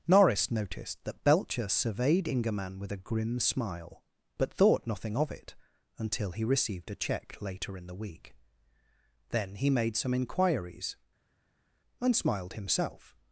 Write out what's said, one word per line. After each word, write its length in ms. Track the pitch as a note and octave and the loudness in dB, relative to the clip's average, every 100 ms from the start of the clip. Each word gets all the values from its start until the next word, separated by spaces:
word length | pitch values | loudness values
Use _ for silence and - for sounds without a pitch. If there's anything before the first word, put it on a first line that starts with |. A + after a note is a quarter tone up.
| - | 6
Norris 420 | G3 E3+ G#2 - | 8 8 4 0
noticed 540 | A2+ G#2 - - - | 0 -2 -6 -8 -8
that 180 | - - | -10 0
Belcher 440 | C#3+ E3+ - - G2+ | 4 4 4 -4 -2
surveyed 580 | - A#2+ G2+ B2+ F3+ | 0 0 0 2 2
Ingerman 540 | E3 C3 A2 G#2 F#2+ F#2+ | 2 0 0 -2 -4 -6
with 120 | G2 | -6
a 60 | G2 | -6
grim 420 | - A2 A2 A#2+ | -2 -2 0 0
smile, 640 | - - A2 E2+ E2 - _ _ _ - | 0 0 -4 -6 -10 -16 _ _ _ -4
but 160 | - | -2
thought 340 | - G3+ D3 - | 4 6 6 0
nothing 280 | A2 A2 | -4 -4
of 160 | A2 D3 | -2 -2
it 240 | - - - _ _ _ - | -4 -14 -20 _ _ _ -6
until 340 | A2 - G2+ | -4 -2 -4
he 120 | F#2 | -2
received 460 | A2 C3 - F#2 - | 0 0 0 -6 -8
a 60 | |
check 440 | G#2 - A#2 - - | -6 -4 -4 -6 -10
later 360 | G2+ F#2 - F#2+ | -10 -8 -8 -8
in 100 | F2+ | -10
the 80 | |
week. 400 | F2+ G#2+ D#2+ - - _ _ _ _ _ _ _ _ _ | -8 -8 -10 -20 -20 _ _ _ _ _ _ _ _ _
Then 260 | A#2 G2 G2 | -2 -2 -2
he 120 | C#3 | 2
made 280 | C3 A2+ - | 2 0 -2
some 180 | B2+ | -2
inquiries, 840 | B2+ B2+ - F#3 B2+ F2+ F2+ - - _ _ _ _ _ _ _ _ _ _ | 0 -2 2 2 2 -2 -10 -12 -12 _ _ _ _ _ _ _ _ _ _
and 160 | B3+ A#3 | 0 2
smiled 380 | C#3 G2+ F2+ | 0 -2 -4
himself. 600 | - G2 - D3+ - - _ _ | -8 -4 -2 -2 -4 -20 _ _